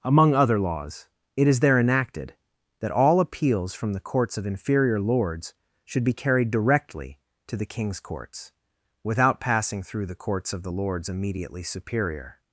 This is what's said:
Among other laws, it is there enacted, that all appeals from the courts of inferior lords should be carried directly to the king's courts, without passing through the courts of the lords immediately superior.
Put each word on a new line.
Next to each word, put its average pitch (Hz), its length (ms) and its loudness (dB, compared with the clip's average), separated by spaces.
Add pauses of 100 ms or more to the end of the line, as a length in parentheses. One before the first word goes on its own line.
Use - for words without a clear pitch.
Among 147 300 6
other 123 260 4
laws, 80 480 -6 (300)
it 143 100 4
is 135 120 4
there 135 200 6
enacted, 120 540 0 (460)
that 107 120 -4
all 143 280 4
appeals 113 560 0
from 107 180 -4
the 95 60 -4
courts - 380 -2
of 101 100 -6
inferior 117 520 2
lords 98 540 -2 (320)
should 127 180 -2
be 123 100 2
carried 127 360 2
directly 107 720 -2 (280)
to - 80 -6
the 104 100 -4
king's 104 340 -6
courts, - 520 -14 (520)
without 123 360 2
passing 107 440 -2
through 101 240 -6
the 90 80 -10
courts - 380 -4
of 92 100 -8
the 92 80 -6
lords 92 400 -4
immediately 92 540 -6
superior. 87 760 -6 (140)